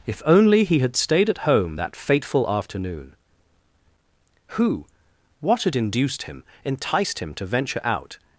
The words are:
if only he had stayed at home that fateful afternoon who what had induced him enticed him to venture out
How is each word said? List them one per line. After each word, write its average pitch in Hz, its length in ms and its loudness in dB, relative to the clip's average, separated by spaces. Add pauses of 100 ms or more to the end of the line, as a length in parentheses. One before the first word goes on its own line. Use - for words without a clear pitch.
if - 200 -8
only 208 380 6
he 165 160 2
had 127 160 0
stayed 190 340 2
at - 100 -2
home 95 380 2
that 85 200 -6
fateful 143 540 0
afternoon 92 640 -6 (1400)
who 160 340 0 (560)
what 226 220 0
had 156 120 0
induced 120 480 -2
him - 200 -14 (220)
enticed 156 540 -2
him 80 160 -6
to 101 100 -6
venture 123 400 -2
out 87 340 -4 (200)